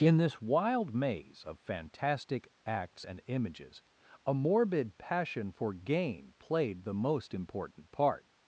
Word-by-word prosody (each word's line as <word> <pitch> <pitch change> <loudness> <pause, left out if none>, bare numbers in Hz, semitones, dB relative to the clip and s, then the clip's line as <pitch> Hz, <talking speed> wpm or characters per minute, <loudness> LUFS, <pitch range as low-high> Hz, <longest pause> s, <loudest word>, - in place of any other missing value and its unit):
In 160 +1 +10
this 165 -5 +3
wild 220 - +3
maze 125 -3 -1
of - - -11
fantastic 130 - -3
acts - - -4
and 95 0 -11
images 125 -10 -4 0.4
a 135 - +3
morbid 155 - +3
passion 150 - -2
for 105 +3 -3
gain 160 - -1
played 130 - 0
the 100 - -4
most 130 +4 0
important 90 -2 -8
part. - - +3
135 Hz, 135 wpm, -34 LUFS, 105-160 Hz, 0.4 s, In